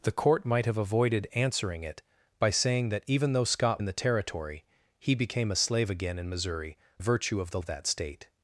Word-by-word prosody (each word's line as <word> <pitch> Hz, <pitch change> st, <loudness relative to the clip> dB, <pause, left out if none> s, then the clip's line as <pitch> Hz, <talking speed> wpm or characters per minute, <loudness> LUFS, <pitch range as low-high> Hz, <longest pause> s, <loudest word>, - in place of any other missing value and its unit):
The 110 Hz, -, +1 dB
Court 150 Hz, +7 st, +3 dB
might 120 Hz, 0 st, +2 dB
have 115 Hz, -2 st, 0 dB
avoided 110 Hz, +1 st, +2 dB
answering 110 Hz, -9 st, 0 dB
it 75 Hz, -1 st, -10 dB, 0.4 s
by -, -, +5 dB
saying 125 Hz, -2 st, +3 dB
that 105 Hz, -1 st, -3 dB
even 140 Hz, 0 st, +2 dB
though 125 Hz, -1 st, +3 dB
Scott 115 Hz, -2 st, +2 dB
in 105 Hz, -, -5 dB
the 95 Hz, -, -4 dB
territory, 85 Hz, -9 st, -2 dB, 0.3 s
he 135 Hz, -, +2 dB
became 120 Hz, -3 st, -1 dB
a 95 Hz, -, -2 dB
slave 115 Hz, +3 st, +3 dB
again 90 Hz, -2 st, -4 dB
in 90 Hz, 0 st, -7 dB
Missouri 85 Hz, -4 st, -5 dB, 0.2 s
virtue 110 Hz, 0 st, 0 dB
of 90 Hz, -2 st, -7 dB
the 95 Hz, -, -3 dB
of 90 Hz, -, -5 dB
that -, -, -7 dB
state. 70 Hz, -, -3 dB
110 Hz, 205 wpm, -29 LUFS, 90-120 Hz, 0.4 s, by